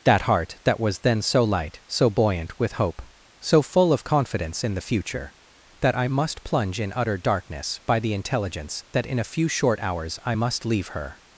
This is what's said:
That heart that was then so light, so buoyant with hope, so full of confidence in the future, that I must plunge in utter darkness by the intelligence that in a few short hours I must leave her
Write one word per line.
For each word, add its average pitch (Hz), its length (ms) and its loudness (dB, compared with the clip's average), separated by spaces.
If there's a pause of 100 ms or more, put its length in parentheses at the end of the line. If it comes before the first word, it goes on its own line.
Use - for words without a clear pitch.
That 107 200 6
heart 90 400 0
that 123 160 2
was 107 200 0
then 113 220 2
so 123 220 2
light, 90 440 -2
so - 220 2
buoyant 98 500 0
with 113 140 0
hope, 92 280 -2 (380)
so 160 220 4
full 180 320 4
of 131 100 0
confidence 104 600 -2
in 110 100 -2
the 92 80 -2
future, - 520 -4 (480)
that 131 140 2
I 127 120 0
must 139 360 -2
plunge 104 360 -2
in 101 160 -4
utter 113 220 -2
darkness 90 680 -4
by 117 140 2
the 110 140 -2
intelligence 98 680 -4 (100)
that 123 120 0
in 131 140 -4
a 110 40 -2
few 160 240 -2
short 123 320 0
hours 85 460 -6
I 120 100 -2
must 117 320 -2
leave 110 240 0
her 69 320 -10 (160)